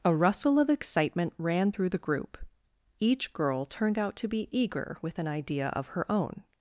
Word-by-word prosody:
A 175 -2 +5
rustle 210 - +5
of 295 0 +4
excitement 170 - +1
ran 175 +4 +2
through 195 -3 0
the 190 - -2
group; 150 -3 -3 0.6
each 250 +5 +2
girl 135 -4 0
turned 215 - -1
out 205 -2 -1
to 225 - -2
be 220 -1 -2
eager 245 -5 -1
with 160 0 -6
an 170 -3 -3
idea 150 -2 -2
of 135 -1 -4
her 175 +3 -4
own. 200 -1 -1
180 Hz, 190 wpm, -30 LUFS, 155-215 Hz, 0.6 s, A